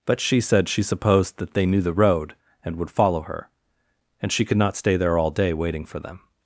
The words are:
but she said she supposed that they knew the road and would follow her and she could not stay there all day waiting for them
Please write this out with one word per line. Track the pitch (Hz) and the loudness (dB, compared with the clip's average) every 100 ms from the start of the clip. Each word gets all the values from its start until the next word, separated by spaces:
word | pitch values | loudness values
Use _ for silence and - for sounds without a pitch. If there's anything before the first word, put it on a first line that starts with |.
but | - 123 | -2 -2
she | - 131 | 0 0
said | - 104 90 | 2 2 2
she | - | -2
supposed | 101 98 107 98 90 - | -2 0 4 4 2 -6
that | 90 | -6
they | - | 0
knew | 92 98 | 2 2
the | 87 | 0
road | 85 104 85 76 - _ _ | 2 4 2 -2 -14 _ _
and | - | -10
would | 82 82 | -8 -4
follow | - 101 85 | 0 0 0
her | 78 - - _ _ _ _ _ _ _ | -6 -12 -14 _ _ _ _ _ _ _
and | 98 | -6
she | - | -2
could | 110 107 | 0 2
not | 101 | 0
stay | - 107 92 | 0 0 2
there | 90 85 | 2 2
all | 80 | 0
day | 80 95 | 0 -2
waiting | 80 82 80 | 0 -4 -6
for | 80 82 | -10 -14
them | - 90 _ _ | -14 -18 _ _